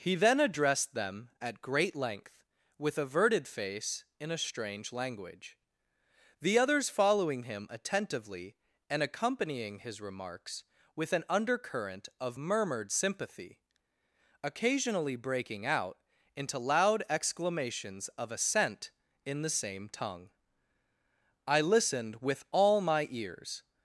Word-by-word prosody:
He 185 +1 +2
then 225 - +7
addressed 145 - +3
them 105 +2 -5
at 120 -3 -7
great 155 +7 +1
length 125 -8 -6 0.4
with 150 0 -1
averted 155 - +3
face 100 -1 -4
in 150 +2 -8
a 165 - -2
strange 105 -5 -4
language, 125 -4 -8 0.8
the 190 +9 +5
others 280 +1 +5
following 195 -10 +3
him 105 -4 -8
attentively 115 - -4 0.3
and 145 +1 0
accompanying 140 - -2
his 110 -1 -10
remarks 95 -3 -10 0.3
with 160 +2 -3
an 175 -3 +1
undercurrent 195 - -1
of 125 0 -6
murmured 140 - -1
sympathy, 195 +1 -2 0.8
occasionally 230 - +1
breaking 120 -4 -4
out - - 0 0.4
into 140 -1 -4
loud 190 - +5
exclamations 150 - -2
of - - -8
assent - - +2 0.3
in 140 +2 -4
the 160 - -1
same 105 -9 -1
tongue. 95 -3 -8 1.2
I 150 +1 +6
listened 140 - +3
with 135 +1 -2
all 205 +2 +7
my 155 -3 +2
ears 110 -7 -8
140 Hz, 120 wpm, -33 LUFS, 110-185 Hz, 1.2 s, then